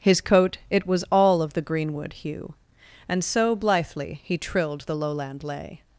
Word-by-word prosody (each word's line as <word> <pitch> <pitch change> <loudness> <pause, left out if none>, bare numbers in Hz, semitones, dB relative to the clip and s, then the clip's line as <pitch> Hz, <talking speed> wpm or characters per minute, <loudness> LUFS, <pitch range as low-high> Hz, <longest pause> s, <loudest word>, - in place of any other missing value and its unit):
His 190 -4 +6
coat 185 -2 +4
it 200 -2 +2
was 185 0 +1
all 195 -3 +6
of 155 -2 -6
the 170 - -2
greenwood 155 0 -4
hue, 155 0 -10 0.5
And 180 0 -1
so 230 +5 +2
blithely 170 -8 -1
he 175 - -2
trilled 155 -4 -3
the 160 - -4
Lowland 145 -2 -5
lay! 145 -1 -10
165 Hz, 170 wpm, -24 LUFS, 150-185 Hz, 0.5 s, His